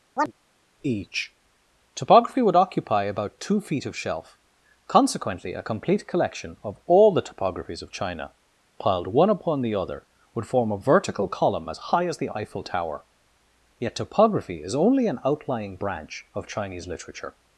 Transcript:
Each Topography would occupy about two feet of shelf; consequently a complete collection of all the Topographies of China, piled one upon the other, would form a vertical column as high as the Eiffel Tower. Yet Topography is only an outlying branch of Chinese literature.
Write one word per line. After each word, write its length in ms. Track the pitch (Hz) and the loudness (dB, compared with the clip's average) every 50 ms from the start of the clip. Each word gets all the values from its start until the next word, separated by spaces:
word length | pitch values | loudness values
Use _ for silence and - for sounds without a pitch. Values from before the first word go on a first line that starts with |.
| _ _ _ 254 302 - _ _ _ _ _ _ _ _ _ _ - | _ _ _ -4 -4 -4 _ _ _ _ _ _ _ _ _ _ -4
Each 500 | 143 117 101 87 _ - - - - _ _ _ _ _ _ _ _ _ _ _ _ _ | -2 -2 -2 -4 _ -8 -8 -8 -8 _ _ _ _ _ _ _ _ _ _ _ _ _
Topography 440 | - 131 - 185 226 240 - - 269 | -10 4 8 8 8 8 6 0 2
would 140 | 240 202 170 | 4 6 6
occupy 480 | 175 190 185 - 165 - - 110 104 101 | 6 4 4 0 -6 -2 0 0 0 0
about 360 | 101 101 107 104 98 _ _ | 0 -2 -4 -4 -6 _ _
two 200 | - - 202 208 | -2 0 0 0
feet 240 | - - 160 127 - | 0 -2 -6 -4 -4
of 120 | 113 92 | -6 -10
shelf; 420 | - - 101 85 80 - - - _ _ _ _ _ _ _ _ _ _ | -6 -6 -6 -6 -6 -8 -14 -20 _ _ _ _ _ _ _ _ _ _
consequently 640 | - - - 277 262 - 190 - 110 95 87 - 92 | 2 4 4 4 4 0 -4 -6 -6 -6 -6 -8 -8
a 100 | - 92 | -8 -8
complete 440 | - - 113 107 - - 190 - - | -6 -6 -6 -4 0 0 0 0 0
collection 500 | - - 180 139 107 - - - 123 107 _ | -2 0 0 0 0 -2 -8 -12 -14 -14 _
of 160 | - 110 101 - _ | -10 -12 -12 -10 _
all 260 | - 170 190 214 214 | 4 6 8 8 8
the 100 | 175 131 | 6 2
Topographies 600 | - - - - 95 92 87 87 82 - 85 80 | -2 -2 -6 -2 -2 -2 -2 -4 -8 -10 -10 -12
of 80 | 87 87 | -12 -14
China, 440 | - - 101 92 90 78 71 71 _ _ _ _ _ _ _ _ _ _ | -8 -6 -6 -6 -6 -8 -10 -12 _ _ _ _ _ _ _ _ _ _
piled 300 | - 110 95 90 87 92 | 0 0 0 0 -2 0
one 200 | 101 139 175 214 | 4 4 4 4
upon 340 | 214 170 - 170 151 139 | 2 0 0 -2 -2 0
the 120 | 123 113 107 | -2 0 0
other, 320 | 98 87 76 71 71 _ _ _ _ _ _ _ | -2 -2 -4 -6 -12 _ _ _ _ _ _ _
would 100 | 120 107 | -8 -6
form 240 | - - 127 117 107 | 0 0 2 2 2
a 80 | 104 98 | -2 -2
vertical 480 | - 135 147 196 - - - - - | 2 4 4 4 4 0 -2 -2 -4
column 420 | 180 - - 165 127 98 85 80 80 | -4 -2 0 0 0 0 -2 -6 -8
as 220 | 80 - - - | -12 -10 -4 -2
high 160 | - 175 180 | 0 0 0
as 120 | 175 151 - | -2 -4 -6
the 120 | 139 110 | -6 -6
Eiffel 320 | - 107 101 - - 101 | -6 -8 -8 -8 -8 -10
Tower. 420 | - - - 90 85 80 73 71 - _ _ _ _ _ _ _ _ _ _ _ _ _ _ _ | -8 -4 -4 -4 -4 -4 -6 -10 -12 _ _ _ _ _ _ _ _ _ _ _ _ _ _ _
Yet 160 | 127 107 - | -8 -6 -6
Topography 640 | - 110 - - - 214 226 196 131 - - 87 78 | -6 -8 -2 4 4 4 6 4 -2 -4 -6 -10 -10
is 120 | 76 92 110 | -8 -4 0
only 340 | 139 170 233 269 269 240 202 | 2 4 4 4 2 2 0
an 100 | 135 - - | -2 -2 0
outlying 520 | 135 147 - - - 131 113 104 98 95 | -2 -2 -2 -4 -6 -6 -4 -6 -8 -8
branch 520 | 87 101 101 92 78 78 - - - - _ | -6 -6 -6 -4 -6 -10 -14 -16 -18 -18 _
of 140 | _ 101 98 | _ -10 -10
Chinese 400 | - - 117 101 98 92 90 85 | -6 -6 -6 -6 -6 -8 -10 -8
literature. 500 | 87 82 - - - - - - 71 _ _ _ _ _ | -10 -10 -10 -10 -16 -14 -12 -12 -14 _ _ _ _ _